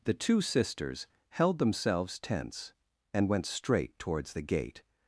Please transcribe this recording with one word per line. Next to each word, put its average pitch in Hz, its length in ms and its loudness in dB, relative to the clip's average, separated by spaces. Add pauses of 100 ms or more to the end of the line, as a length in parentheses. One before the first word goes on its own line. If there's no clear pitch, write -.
The 110 100 2
two 226 280 4
sisters 78 680 -2 (220)
held 165 300 2
themselves 98 600 0
tense, - 540 -6 (400)
and 101 160 4
went 98 160 2
straight - 540 -2
towards 78 340 -4
the 80 100 -6
gate. 73 420 -2 (240)